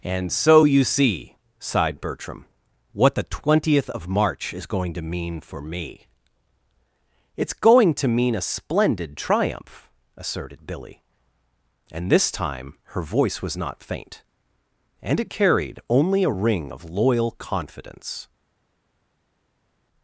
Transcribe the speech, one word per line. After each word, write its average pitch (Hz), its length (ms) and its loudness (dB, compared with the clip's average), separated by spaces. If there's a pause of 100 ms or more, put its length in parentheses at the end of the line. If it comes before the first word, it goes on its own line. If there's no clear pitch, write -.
"And 92 280 -4
so 156 340 6
you 139 220 4
see," 104 500 0 (240)
sighed 80 400 -2
Bertram, - 460 -10 (480)
"what 120 220 4
the 104 80 -2
twentieth 151 640 0
of 82 180 -8
March 95 460 0
is 92 120 -8
going 90 280 -2
to 82 80 -6
mean 85 400 -6
for - 180 -12
me." 80 480 -10 (1300)
"It's 156 160 -4
going 226 440 6
to 135 120 0
mean 120 260 2
a 101 80 -2
splendid 110 760 -2
triumph!" 143 720 -4 (260)
asserted 73 500 -10
Billy; 67 380 -12 (880)
and 90 180 -4
this 170 220 2
time 69 460 -8 (180)
her 92 60 0
voice 101 400 0
was 90 160 -6
not 80 260 -8
faint, - 400 -12 (800)
and 160 180 -2
it 233 100 -4
carried 104 600 0
only 185 340 2
a 147 80 2
ring 95 420 0
of 67 140 -12
loyal 117 480 0
confidence. - 960 -8 (1800)